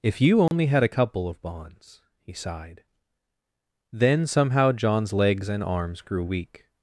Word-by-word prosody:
"If 110 -3 -2
you 190 +12 +6
only 165 -2 +2
had 140 -1 +2
a 120 - +3
couple 110 -8 -2
of 85 0 -11
bonds," 85 -1 -16 0.2
he - - -19
sighed. 85 +1 -12 1.1
Then 130 +8 +2
somehow 135 -2 +3
John's 110 -3 -1
legs 100 0 0
and 105 0 -4
arms 90 -2 -5
grew 90 -1 -6
weak. 90 -1 -9
105 Hz, 160 wpm, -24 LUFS, 90-135 Hz, 1.1 s, you